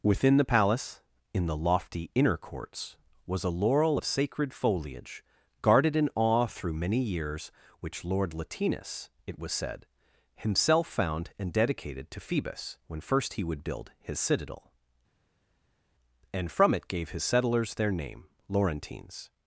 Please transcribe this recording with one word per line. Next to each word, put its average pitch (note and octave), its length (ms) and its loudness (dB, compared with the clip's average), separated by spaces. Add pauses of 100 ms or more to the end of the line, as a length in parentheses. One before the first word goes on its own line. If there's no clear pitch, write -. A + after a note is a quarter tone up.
Within C3+ 340 6
the C#3 80 4
palace, A2 560 2 (300)
in F2+ 140 0
the D#2+ 100 0
lofty E2+ 600 0
inner B2 200 4
courts, - 640 -12 (300)
was F2+ 160 -2
a F2+ 80 0
laurel C3 480 2
of - 100 -2
sacred D3 480 -2
foliage, D2 720 -4 (380)
guarded C#3 340 6
in D3+ 180 2
awe A2+ 300 4
through F2 300 -4
many F2+ 240 0
years, D#2+ 520 -4 (300)
which - 240 -10
lord F#2 300 0
Latinus, - 760 -4 (160)
it E2+ 140 -10
was D#2+ 140 -6
said, A#1 340 -6 (480)
himself D#3 520 2
found D#2+ 520 -2
and F#2 120 -4
dedicated D#2+ 600 -2
to - 100 -10
Phoebus - 560 -4 (100)
when D#2 140 -6
first - 320 0
he - 100 -4
would E2 200 -2
build A#1+ 360 -6
his - 220 -6
citadel; E2 500 -2 (1600)
and F2+ 180 -2
from - 240 4
it - 140 -2
gave E2+ 220 -4
his - 140 -6
settlers A#2+ 500 2
their G#2+ 180 0
name, C2+ 360 -6 (220)
Laurentines. F2+ 800 -2 (180)